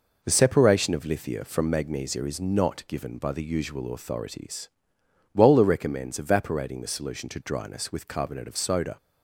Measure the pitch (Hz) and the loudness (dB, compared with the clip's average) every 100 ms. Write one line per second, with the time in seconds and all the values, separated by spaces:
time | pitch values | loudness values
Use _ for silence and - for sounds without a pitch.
0 | _ _ - - 131 143 120 98 - 80 | _ _ -2 4 6 6 6 6 2 -2
1 | 76 78 - 55 - - 80 80 76 71 | -2 -4 -4 -8 -4 -2 0 -2 -2 -6
2 | 67 - 71 73 92 101 90 - - 73 | -6 -6 -6 -6 -2 0 0 -2 -10 -10
3 | 65 62 71 69 78 82 73 71 62 62 | -10 -8 -6 -6 -4 -4 -4 -8 -8 -10
4 | - 58 52 - - - - _ _ _ | -8 -8 -8 -12 -14 -14 -14 _ _ _
5 | _ _ _ 98 117 143 98 82 80 67 | _ _ _ 8 8 10 6 4 -2 -6
6 | 64 69 76 101 - 78 67 64 62 - | -8 -10 2 2 2 -6 -4 -8 -8 -8
7 | 71 64 - - - 67 52 50 - 82 | -8 -8 -10 -12 -6 -6 -6 -12 -8 -8
8 | - 78 67 67 58 - - 92 80 - | -8 -6 -6 -8 -8 -6 -2 0 -2 -8
9 | _ _ | _ _